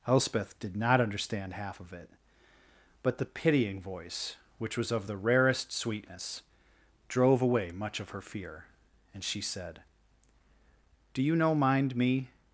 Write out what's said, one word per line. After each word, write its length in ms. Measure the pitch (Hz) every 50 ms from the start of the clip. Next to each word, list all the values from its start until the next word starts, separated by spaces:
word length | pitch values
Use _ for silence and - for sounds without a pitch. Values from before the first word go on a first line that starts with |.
| _
Elspeth 520 | - 127 135 - - - 110 98 - - _
did 160 | - 101 90
not 240 | 104 113 120 127 127
understand 540 | 120 107 101 98 - - 117 101 98 90 85
half 260 | 98 101 98 95 -
of 140 | 92 87 90
it, 160 | 87 82 - - _ _ _ _ _ _ _ _ _ _ _ _ _ _ _ _ _ -
but 140 | 131 -
the 80 | - 127
pitying 560 | - _ - - 165 147 139 117 101 98 95
voice, 540 | 87 98 95 87 82 85 - - - - - - _ _ _
which 200 | _ 113 110 -
was 140 | 120 113 -
of 160 | 120 113 101
the 120 | 101 107 95
rarest 540 | 95 113 123 131 131 131 127 - - -
sweetness, 720 | - - - 117 107 107 - - 92 92 - - - - _ _ _ _ _ _ _ _ _ _ _ _ _ _
drove 340 | - 127 127 131 135 120
away 300 | 131 123 123 117 95 85
much 280 | 85 95 104 104 - -
of 100 | 101 -
her 120 | - 98
fear, 440 | - - - 107 92 82 78 78 - - _ _ _ _ _ _ _ _ -
and 100 | 101 92
she 180 | - - 104
said: 380 | 95 - - 98 90 85 82 - - _ _ _ _ _ _ _ _ _ _ _ _ _ _ _ _ _ _ _ _ _ _ _ _ _ _
"Do 80 | 117
you 140 | 131 151 165
no 180 | 165 160 160 156
mind 420 | 151 139 135 135 135 139 131 127
me? 340 | 120 123 127 127 135 131 - _ _ _ _